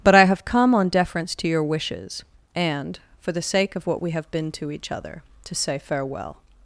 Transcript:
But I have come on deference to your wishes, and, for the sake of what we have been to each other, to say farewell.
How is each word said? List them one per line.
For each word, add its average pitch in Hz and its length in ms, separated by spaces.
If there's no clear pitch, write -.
But 196 120
I 190 100
have 190 200
come 247 280
on 190 160
deference 175 460
to - 120
your 160 160
wishes, 151 600
and, 160 440
for - 120
the 170 100
sake 196 340
of 180 100
what 170 160
we 170 100
have 160 200
been 156 220
to 147 180
each - 200
other, - 320
to - 120
say - 240
farewell. - 580